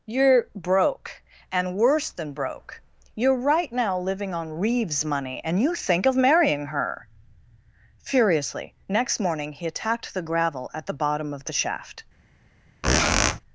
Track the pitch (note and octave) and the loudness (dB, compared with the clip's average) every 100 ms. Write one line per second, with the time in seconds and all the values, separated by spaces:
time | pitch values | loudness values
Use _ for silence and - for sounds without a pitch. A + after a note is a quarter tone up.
0 | - B3 C4+ B3+ - F#3+ E3 F#3+ D#3+ C3 | -4 2 6 4 2 -8 0 4 2 0
1 | - - _ - - F3+ F#3 F#3 A#3+ D4+ | -14 -18 _ -20 -4 -2 -2 2 2 2
2 | - - D3+ C#3 C3 C#2+ - - - _ | -2 -6 -8 -4 -6 -6 -14 -18 -20 _
3 | - - B3+ C4 C4 D#4+ E4+ A#3+ A3 F#3 | -16 0 0 2 2 0 0 -2 0 0
4 | F#3 F#3+ G3 E3+ D#3+ D#3 G#3+ B3 G3 D3 | -2 -2 -4 -4 -4 -2 0 0 -2 -2
5 | D#3 C#3+ C3 B2+ D#3+ F3+ C#4 F4 - F3 | -2 -2 -4 -6 -2 0 0 -2 0 2
6 | B3+ B3+ B3+ E4 B3+ D3 C#3+ D3 G2+ B1+ | 2 4 4 4 4 0 -2 -2 -2 -4
7 | - - - - - - _ _ - _ | -14 -20 -20 -20 -20 -20 _ _ -20 _
8 | - C4 A3 D#3 D3 B2+ - _ - G3+ | 0 2 4 2 0 -8 -12 _ -4 -2
9 | B3+ - G3 D#3 D3 C#3+ E3+ - A3 A3+ | -2 -2 -2 -2 -6 -6 -8 -4 -4 -4
10 | - F#3+ D#3+ E3 E3 C#3+ B2+ D#3 - C#3 | -4 -8 -2 0 0 -2 -8 -8 -8 -2
11 | D3 D3+ D3+ C#3 C3+ - B2 E2 - - | 0 0 -2 -6 -6 -4 -4 -6 -10 -18
12 | - _ _ _ _ _ _ _ - C#2 | -20 _ _ _ _ _ _ _ 4 4
13 | C#2+ - A#1+ F#2+ - | 4 4 2 0 -12